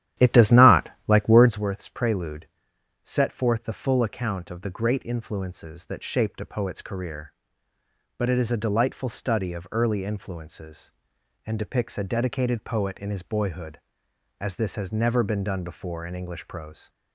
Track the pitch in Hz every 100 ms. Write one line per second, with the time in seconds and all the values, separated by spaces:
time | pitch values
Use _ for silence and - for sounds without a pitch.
0 | _ _ 127 127 104 120 127 85 - -
1 | - 104 - 117 123 104 104 95 - -
2 | 120 101 82 78 - _ _ _ _ _
3 | - - 135 - 123 117 - - 135 131
4 | 117 - 117 95 85 87 95 90 117 135
5 | - 120 - 104 92 - 82 78 - 92
6 | - 135 110 - - - 95 85 - 95
7 | 90 76 78 _ _ _ _ _ _ _
8 | _ _ 120 127 117 117 110 104 120 -
9 | 127 - - 110 92 85 85 113 117 104
10 | 95 104 - 85 78 - 80 78 - _
11 | _ _ _ _ - 110 107 127 117 -
12 | 101 120 123 - 123 120 - 113 98 -
13 | 101 101 - 107 101 85 80 73 _ _
14 | _ _ _ _ 101 - 110 - 92 107
15 | 117 120 104 104 98 95 85 - 92 82
16 | 85 90 90 85 - 85 78 76 - _
17 | _